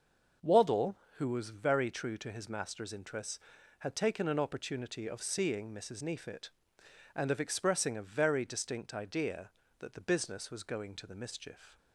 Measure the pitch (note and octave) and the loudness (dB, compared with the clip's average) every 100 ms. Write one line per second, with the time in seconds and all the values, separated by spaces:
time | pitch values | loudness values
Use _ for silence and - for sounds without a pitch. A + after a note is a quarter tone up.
0 | _ _ _ _ D3+ G#3 F#3 G#2+ D3+ G3 | _ _ _ _ 8 8 10 6 4 -2
1 | - - C3+ A#2+ A2 G#2 C#3 C#3 B2 - | -18 -2 0 0 -2 0 4 4 4 -2
2 | B2 A2 A#2+ G#2+ G#2 A2 F#2+ - G#2+ G#2 | -4 -4 -6 -8 -6 -4 -4 -6 -8 -8
3 | F#2 A2 G#2+ - - - - _ C#3 - | -6 -8 -6 -10 -14 -20 -20 _ -6 2
4 | A3 G#3+ E3+ D3 C#3+ C3 - C3 B2 - | 2 2 2 2 2 -2 -4 -4 -4 -6
5 | A2 A#2+ - - F#3 G#2 A2 G#2 - A2+ | -6 -6 -4 0 2 0 -4 -10 -10 -6
6 | D3+ D#3+ - - - _ _ _ - - | -4 -4 -6 -10 -12 _ _ _ -20 -20
7 | - - C#3 C#3 D3 - F#3+ F#3 C#3+ A2+ | -10 -2 0 0 0 2 2 2 0 -2
8 | G2 G#2+ D#3 C#3 A#2+ B2 - A#2+ - A2 | -4 4 4 4 0 -4 -4 -6 -4 -8
9 | G#2 D#3+ C#3 E2+ F#2+ _ _ _ - - | -4 -2 -2 -4 -10 _ _ _ -12 -8
10 | G#2 F3 - G2 - A2+ - A2+ G2+ G2 | 0 2 0 -8 -8 -10 -6 -6 -6 -10
11 | G#2+ F#2+ A#2+ - - - - - _ | -12 -10 -8 -10 -12 -16 -20 -20 _